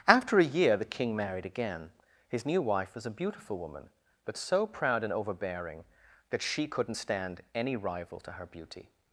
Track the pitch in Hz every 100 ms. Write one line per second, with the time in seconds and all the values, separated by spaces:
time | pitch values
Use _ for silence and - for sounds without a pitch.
0 | - 247 - 208 160 151 156 101 110 -
1 | 120 107 101 92 92 120 113 85 80 _
2 | _ _ _ 120 143 180 127 98 95 120
3 | 113 104 185 - - 95 82 71 - _
4 | _ _ - - - 185 220 - 143 117
5 | 107 98 104 90 95 90 85 78 - _
6 | - - _ 117 - - 302 - 120 110
7 | - 101 92 87 - 117 127 123 98 87
8 | 85 87 - 87 90 85 80 92 - _
9 | _